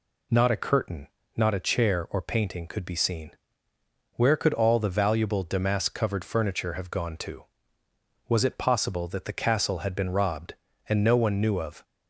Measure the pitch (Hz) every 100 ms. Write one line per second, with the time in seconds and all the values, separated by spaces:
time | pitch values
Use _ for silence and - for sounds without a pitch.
0 | _ _ _ 120 120 110 - 135 - 80
1 | 69 _ _ - 110 98 - - 113 90
2 | - 95 - 113 104 87 85 - 90 87
3 | - 82 78 _ _ _ _ _ _ _
4 | _ - 123 151 156 123 113 117 104 92
5 | 101 113 104 104 90 95 95 98 - -
6 | 107 98 - 113 104 - - 85 90 95
7 | 85 80 - 76 - _ _ _ _ _
8 | _ _ _ 117 123 - - 123 - 92
9 | 87 95 - - - 110 - 87 98 92
10 | 92 95 98 78 90 - _ _ - 107
11 | 107 120 110 101 110 95 78 - _ _